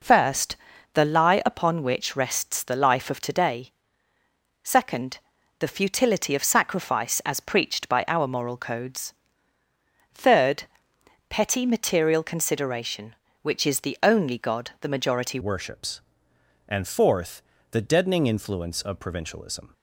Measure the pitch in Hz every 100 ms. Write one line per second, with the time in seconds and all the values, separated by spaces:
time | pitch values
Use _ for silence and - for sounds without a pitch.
0 | - 226 131 135 - - - - _ -
1 | 151 160 165 196 - - 170 170 131 127
2 | - 139 127 - - - - 127 139 127
3 | - 135 - - 175 120 131 _ _ _
4 | _ _ _ _ _ _ - 254 - 127
5 | 131 - _ _ _ _ 156 - 196 -
6 | 254 190 - 139 - 233 - 185 - 120
7 | 117 - - 139 - - - - - 123
8 | - 165 135 127 120 123 - 117 127 131
9 | - _ _ _ _ _ _ _ _ _
10 | _ - 262 202 131 151 - _ _ _
11 | _ _ _ - 208 254 247 226 - 170
12 | 156 160 160 165 - 147 139 120 117 -
13 | 107 - _ _ 151 - - 135 139 -
14 | 202 226 147 120 127 113 123 - 151 135
15 | 139 123 123 131 101 95 - - - -
16 | _ _ _ _ _ _ - 101 92 -
17 | 202 98 85 - _ _ _ 117 104 165
18 | 185 180 135 107 - 95 85 - 104 92
19 | 95 87 78 - - - - _